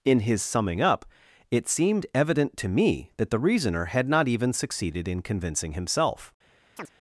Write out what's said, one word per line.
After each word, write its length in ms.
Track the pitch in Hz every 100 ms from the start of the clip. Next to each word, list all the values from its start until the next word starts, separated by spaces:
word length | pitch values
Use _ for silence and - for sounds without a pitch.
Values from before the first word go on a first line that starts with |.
In 180 | 135 131
his 200 | 107 107
summing 400 | - 117 101 87
up 240 | 170 120 - _ _ _ _
it 180 | 120 -
seemed 380 | - 180 214 -
evident 420 | 127 151 151 143 -
to 100 | 95
me 440 | 104 208 69 - -
that 120 | 110
the 80 | 110
reasoner 480 | 160 233 127 85
had 240 | 85 127 127
not 180 | 156 135
even 260 | 117 123
succeeded 540 | 120 - - 90 80 87
in 140 | 90
convincing 520 | - 104 85 76 82
himself. 600 | 78 87 - 156 - - _ _ _ _ - - _ _